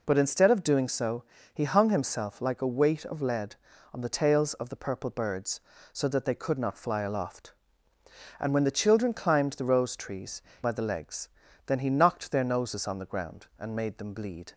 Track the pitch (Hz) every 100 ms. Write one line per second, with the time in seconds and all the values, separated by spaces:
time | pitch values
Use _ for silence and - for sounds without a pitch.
0 | - 143 139 - 196 226 156 139 131 -
1 | 117 120 _ - - - 147 196 220 185
2 | 127 - 104 - 127 123 131 123 147 160
3 | - 160 131 117 104 - _ - - 127
4 | 120 - 147 147 151 - 123 131 - 127
5 | 123 120 110 95 98 - _ - - -
6 | 139 135 131 120 - 139 113 - - 107
7 | 101 104 87 - - _ _ _ _ _
8 | _ - - - 139 143 139 - 208 220
9 | 240 226 180 151 143 - 127 127 127 -
10 | - 98 101 - _ - 120 113 110 87
11 | 76 - - _ _ _ - 135 135 139
12 | 170 - - 139 127 123 123 101 107 98
13 | 95 98 82 - - _ 110 113 110 101
14 | 104 101 104 85 87